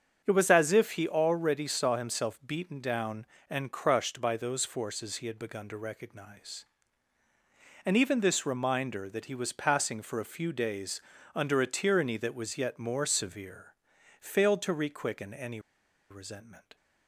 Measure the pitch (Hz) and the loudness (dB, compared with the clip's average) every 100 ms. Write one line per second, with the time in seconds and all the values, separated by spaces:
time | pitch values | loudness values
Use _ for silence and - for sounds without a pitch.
0 | _ _ - 190 180 170 151 208 214 - | _ _ 4 4 8 8 10 6 4 0
1 | 160 160 160 170 160 143 147 - 131 120 | 0 4 4 4 2 0 -2 0 2 2
2 | 120 - 113 - 127 151 180 143 127 117 | -2 -2 -2 -4 -8 -6 -6 -6 -2 -2
3 | 110 107 - - _ 143 135 - 160 123 | -2 -6 -12 -20 _ -6 -6 0 4 4
4 | - - 120 113 120 131 - 131 107 - | 2 -2 -2 0 -2 -4 -4 -4 -6 -6
5 | 107 - 117 110 113 110 104 107 107 107 | -8 -6 -6 -8 -10 -10 -10 -8 -8 -10
6 | 120 110 101 101 - - - _ _ _ | -14 -16 -20 -20 -14 -14 -16 _ _ _
7 | _ _ _ _ _ _ - - - 202 | _ _ _ _ _ _ -20 -8 2 4
8 | 262 262 196 - 147 127 127 127 131 104 | 4 4 4 2 0 0 0 0 -2 -6
9 | 98 110 - 127 120 - 151 143 - 113 | -6 -10 -8 -6 -6 0 2 4 2 -6
10 | - 117 104 - 165 127 113 101 95 - | -6 -6 -6 -4 -4 0 -2 -2 -6 -10
11 | - - - - 147 139 127 - 196 190 | -12 -20 -10 -4 2 2 2 0 2 2
12 | 131 110 120 127 110 - 127 - 117 127 | 2 -2 -4 -4 -6 -2 -4 -4 -4 -2
13 | 147 - 98 101 92 90 - _ _ _ | 0 0 -2 -8 -14 -16 -20 _ _ _
14 | - - - - 202 202 196 156 147 - | -20 -20 -2 2 4 2 -2 -2 -4 -4
15 | 123 104 98 - 120 113 - _ _ _ | -6 -6 -10 -10 -10 -10 -14 _ _ _
16 | _ 98 95 101 113 95 _ - _ _ | _ -16 -14 -14 -16 -20 _ -20 _ _